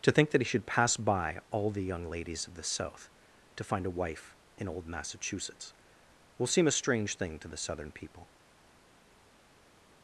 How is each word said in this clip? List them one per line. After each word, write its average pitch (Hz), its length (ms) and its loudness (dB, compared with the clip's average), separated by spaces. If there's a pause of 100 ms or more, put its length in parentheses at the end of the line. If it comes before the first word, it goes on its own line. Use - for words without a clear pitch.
To 139 80 6
think 151 200 6
that 139 100 6
he 117 40 2
should 107 200 0
pass 120 320 4
by 92 420 2 (120)
all 104 180 0
the 101 140 -2
young 87 260 -4
ladies 82 380 -6
of 87 80 -16
the - 80 -10
South, - 480 -6 (440)
to - 80 -8
find 95 220 0
a 95 60 0
wife 85 440 -4 (220)
in 101 100 -4
old 82 200 -6
Massachusetts, - 880 -8 (640)
will 123 80 2
seem 170 200 6
a 139 100 4
strange 110 400 0
thing 82 220 -4
to - 80 -12
the 80 100 -10
Southern 76 340 -6
people. - 400 -16 (1700)